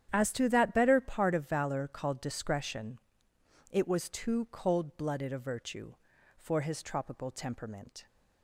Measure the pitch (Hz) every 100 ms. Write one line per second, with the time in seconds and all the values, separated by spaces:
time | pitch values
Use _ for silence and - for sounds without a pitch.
0 | - 202 214 - 254 240 226 226 247 269
1 | 254 - 190 170 143 151 143 135 143 -
2 | 147 135 143 - - 147 - 120 110 127
3 | _ _ _ _ _ _ _ 190 180 175
4 | - - - 233 226 - 190 175 156 -
5 | 151 143 139 135 123 120 - 107 113 117
6 | _ _ _ _ - 160 143 156 - 143
7 | - 135 131 - 131 120 113 104 98 -
8 | - _ _ _